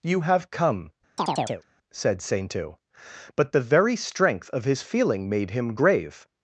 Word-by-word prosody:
'You 180 +2 +1
have 180 +1 +2
come,' 155 - -1 1.0
said - - -1
Saintou; 95 -1 -5 0.6
but 150 0 +1
the 145 -3 +4
very 190 - +4
strength 190 -2 0
of 130 -3 -4
his 135 0 +1
feeling 225 - 0
made 100 -1 -1
him 120 0 -3
grave. - - +2
140 Hz, 140 wpm, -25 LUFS, -, 1.0 s, the